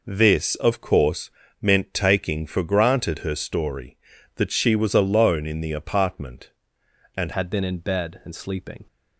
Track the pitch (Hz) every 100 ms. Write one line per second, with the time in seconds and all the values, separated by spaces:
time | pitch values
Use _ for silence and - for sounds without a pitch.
0 | - 98 110 82 - - 120 - - 92
1 | 76 78 - _ _ _ 101 98 - -
2 | 98 101 - 78 78 - 82 101 117 131
3 | - 76 80 76 - 87 76 67 65 _
4 | _ - _ - 101 - 120 110 107 107
5 | 98 107 110 80 76 78 80 76 - 101
6 | 95 - 65 64 - _ _ _ _ _
7 | _ - 85 92 90 101 92 92 98 92
8 | 85 - 87 - - 95 - - - _
9 | _